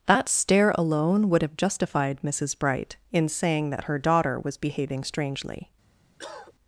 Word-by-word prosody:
That - - +5
stare 205 0 +5
alone 170 +5 +2
would 170 -1 +3
have 155 -1 -4
justified 155 -6 -2
Missus 145 -1 -2
Bright 135 -3 -3
in 165 -3 +1
saying 155 -2 -1
that 135 - -6
her 150 -2 -3
daughter 160 -2 +2
was 140 -1 -7
behaving 140 -3 -5
strangely. 140 -2 -6
155 Hz, 145 wpm, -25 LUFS, 140-170 Hz, -, That